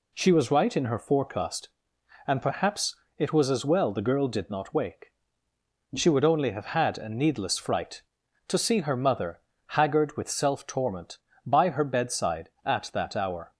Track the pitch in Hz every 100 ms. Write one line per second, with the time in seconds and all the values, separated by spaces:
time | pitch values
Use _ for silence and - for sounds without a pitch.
0 | _ - 190 165 120 147 208 165 123 117
1 | - 139 131 101 82 - - _ _ _
2 | _ - - 135 139 - 196 202 - -
3 | _ _ 151 156 131 127 139 180 135 101
4 | 104 139 135 107 - 98 95 151 101 -
5 | - _ _ _ _ _ _ _ _ 131
6 | 170 139 151 160 131 101 - 165 135 95
7 | 110 110 156 123 92 - - 98 85 -
8 | _ _ _ _ - 185 - 226 151 123
9 | 135 120 87 - _ _ _ - 151 151
10 | 147 - - - 143 135 - - 127 92
11 | 82 - _ _ 123 139 180 143 143 123
12 | 123 - 87 82 82 _ - 110 - 104
13 | 87 110 95 87 -